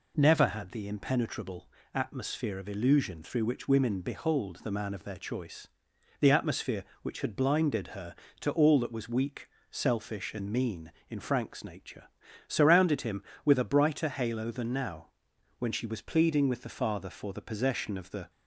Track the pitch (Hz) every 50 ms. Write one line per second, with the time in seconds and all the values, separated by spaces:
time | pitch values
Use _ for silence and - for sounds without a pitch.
0 | _ _ _ 151 139 147 160 - 143 98 92 110 95 90 - 113 101 101 104 101
1 | - - 131 123 117 110 - - 98 92 92 87 - _ _ - _ _ - 139
2 | 127 - - 131 110 - - - - 107 95 95 92 98 101 104 113 131 143 147
3 | 117 - 87 82 82 - - 120 110 110 127 - - - 139 139 135 117 104 95
4 | 90 127 104 - - 160 160 139 104 90 85 - - 113 101 101 104 101 101 92
5 | - 104 95 90 - - 127 98 85 80 - - - _ _ _ _ _ _ _
6 | _ _ _ _ - 139 139 160 - 160 131 - - - 113 98 - _ - _
7 | _ 131 - - - 120 101 - 131 135 147 156 160 151 117 104 87 - - 101
8 | 90 85 - - - - _ _ - 143 - - 151 156 156 135 120 - 113 113
9 | 104 113 117 123 139 143 _ - - _ _ _ _ _ - - - 139 120 110
10 | - - 113 98 - - - 104 98 101 107 127 131 120 95 85 80 80 _ _
11 | _ _ 113 104 - - 143 127 113 - - - - 92 82 95 _ - - -
12 | - - _ _ _ - - - _ _ - - 147 151 170 185 185 170 151 -
13 | - 117 98 107 - - - - _ 147 143 127 117 98 139 143 143 156 143 -
14 | - 147 - - 127 117 113 110 110 117 107 123 117 117 123 135 131 101 80 80
15 | - _ _ _ _ _ _ _ _ _ _ _ 123 117 107 - - 101 110 -
16 | - - - 165 170 165 139 147 143 131 123 - - 117 - - 127 113 107 98
17 | 87 92 - - - 101 92 107 - - 113 104 120 135 120 - - - 101 95
18 | 90 - - 98 87 - _ _ _